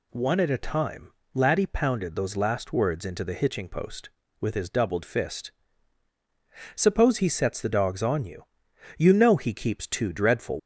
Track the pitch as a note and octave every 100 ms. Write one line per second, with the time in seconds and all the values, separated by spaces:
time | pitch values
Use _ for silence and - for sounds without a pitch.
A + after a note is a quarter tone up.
0 | _ B2 B2+ F3+ E3 C3 - D#3 C3+ -
1 | - _ _ C3 C3 E3+ G3 - C#3 B2
2 | F2+ D#2+ F#2+ G2 G#2 A#2+ - - G2 D#2+
3 | F#2+ F2+ F2+ F2+ C#3+ - F#2+ - - -
4 | - _ _ _ G#2+ G#2+ F2+ B2 A2 F2
5 | - B2 F2+ - - _ _ _ _ _
6 | _ _ _ _ _ - - - G#3+ G#3
7 | A#3+ A3+ F#3 - B2 - A2 G#2 F#2+ F#2+
8 | A2+ D3+ G2 - - _ _ _ - -
9 | E3 G3+ A#3 F#3 B2 G#2 A#2+ G2+ - -
10 | G#2 E2 G#2 A#2 - D#2